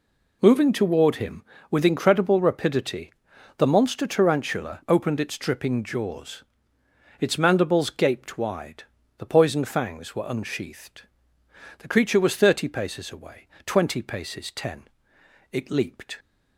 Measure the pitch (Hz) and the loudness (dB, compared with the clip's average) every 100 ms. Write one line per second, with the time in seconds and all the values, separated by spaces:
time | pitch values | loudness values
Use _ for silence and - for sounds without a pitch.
0 | _ _ _ _ 190 262 294 220 190 165 | _ _ _ _ 6 6 4 2 2 4
1 | 156 - 95 - _ - _ 156 175 165 | 2 2 -10 -10 _ -20 _ 2 2 4
2 | 190 196 196 190 180 - 165 135 - 85 | 4 4 4 2 2 0 -2 -2 -4 -12
3 | 82 _ _ - - - 139 170 254 - | -12 _ _ -20 -20 -2 2 4 2 -2
4 | 277 - 185 151 - 92 78 - - 175 | -4 2 2 2 -2 -8 -8 -14 0 0
5 | 170 147 147 - - 131 135 123 107 123 | 2 -4 -6 -6 -6 -4 -2 -4 -4 -6
6 | 104 69 - - _ _ _ _ _ _ | -6 -10 -14 -20 _ _ _ _ _ _
7 | _ _ 139 - 165 180 165 170 147 - | _ _ -6 0 2 4 2 0 -2 0
8 | 147 123 - - 113 87 73 80 - _ | 0 0 -8 -6 -6 -6 -14 -20 -20 _
9 | _ _ - 160 160 139 131 156 113 82 | _ _ 2 4 4 0 -4 -4 -6 -10
10 | 82 117 - 117 101 - 85 - - - | -12 -10 -8 -8 -8 -10 -12 -14 -20 -20
11 | _ _ _ _ _ - - - - 226 | _ _ _ _ _ -20 -20 -20 0 0
12 | 226 202 185 - 202 - 151 - 95 - | 2 2 0 4 2 2 -4 -6 -8 -10
13 | - - 80 - _ _ - 196 175 127 | -16 -16 -18 -20 _ _ -2 0 0 -4
14 | - 98 82 - - - 107 73 _ _ | -8 -12 -10 -14 -14 -10 -12 -12 _ _
15 | _ _ _ _ _ 135 131 143 117 - | _ _ _ _ _ -10 -4 -2 -2 -6
16 | - - _ _ _ | -20 -20 _ _ _